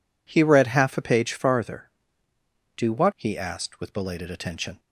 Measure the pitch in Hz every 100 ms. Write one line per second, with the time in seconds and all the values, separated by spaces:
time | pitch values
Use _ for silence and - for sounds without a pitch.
0 | _ _ _ 160 156 139 123 135 135 -
1 | - 120 117 - 135 127 101 82 - _
2 | _ _ _ _ _ _ _ - 117 113
3 | 185 - 110 90 90 85 - - 87 -
4 | 95 87 87 87 92 82 - 90 _